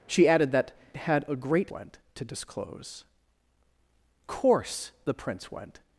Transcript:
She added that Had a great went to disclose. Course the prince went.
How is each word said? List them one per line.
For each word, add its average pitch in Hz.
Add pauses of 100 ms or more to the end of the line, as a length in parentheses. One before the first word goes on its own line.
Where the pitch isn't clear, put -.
She 170
added 156
that 131 (260)
Had 147
a 147
great 135
went - (160)
to -
disclose. - (1200)
Course - (120)
the 139
prince -
went. - (180)